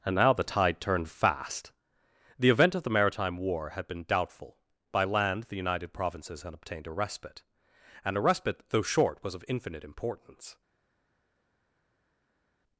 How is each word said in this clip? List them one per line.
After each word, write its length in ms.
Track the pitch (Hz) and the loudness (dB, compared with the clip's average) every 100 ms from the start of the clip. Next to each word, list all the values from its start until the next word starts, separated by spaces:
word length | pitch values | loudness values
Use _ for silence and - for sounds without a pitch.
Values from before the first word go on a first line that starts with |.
And 100 | 98 | 0
now 180 | 95 123 | 4 6
the 100 | 123 | 4
tide 380 | - 104 90 85 | 0 2 2 2
turned 280 | - 92 80 | -2 0 -2
fast. 600 | - 101 69 - - - _ _ _ _ _ _ - | 2 2 2 -8 -10 -12 _ _ _ _ _ _ 2
The 100 | 127 | 4
event 240 | 117 180 | 6 4
of 100 | 185 | 2
the 60 | 131 | 0
maritime 480 | 107 101 - 92 90 | 4 4 2 -4 -2
war 320 | 92 85 76 | -2 -2 -4
had 180 | - 90 | -8 -8
been 160 | 87 | -10
doubtful; 540 | 82 95 87 - - _ _ _ _ | 0 0 0 -8 -20 _ _ _ _
by 120 | 101 | -2
land 400 | 95 104 101 95 | 0 0 0 -2
the 140 | - 98 | -6 -4
United 360 | 90 90 85 | -2 -4 -6
Provinces 480 | - 90 82 - 82 | -4 -4 -4 -12 -12
had 140 | 87 | -12
obtained 320 | 80 - 80 80 | -14 -12 -10 -8
a 40 | |
respite; 520 | 80 101 - 78 - _ _ _ _ - - | -6 -6 -6 -14 -18 _ _ _ _ -20 -8
and 140 | 98 98 | -2 2
a 40 | |
respite, 420 | 135 185 - - _ | 2 2 -2 -4 _
though 120 | 113 | -2
short, 420 | 101 - 107 - | 2 2 2 0
was 120 | 98 | -10
of 100 | 90 - | -10 -6
infinite 380 | 127 - 80 | -6 -4 -12
importance. 720 | 76 - 120 98 - - - - _ _ _ _ _ _ _ _ _ _ _ _ _ _ _ _ _ _ _ _ _ | -12 -8 -6 -6 -14 -20 -20 -20 _ _ _ _ _ _ _ _ _ _ _ _ _ _ _ _ _ _ _ _ _